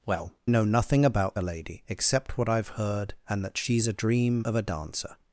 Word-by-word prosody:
"Well, 90 -4 -3
know 115 -2 +4
nothing 120 +6 +4
about 100 -8 +2
the 100 - -4
lady 85 -3 -8
except 135 -1 +1
what 120 -2 0
I've 115 -2 +1
heard 105 -2 -4
and 100 -2 -2
that 95 - -5
she's 115 -2 +2
a 115 - 0
dream 120 +3 +1
of 115 0 -1
a 115 - +2
dancer. 80 -5 -6
110 Hz, 205 wpm, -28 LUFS, 100-120 Hz, -, know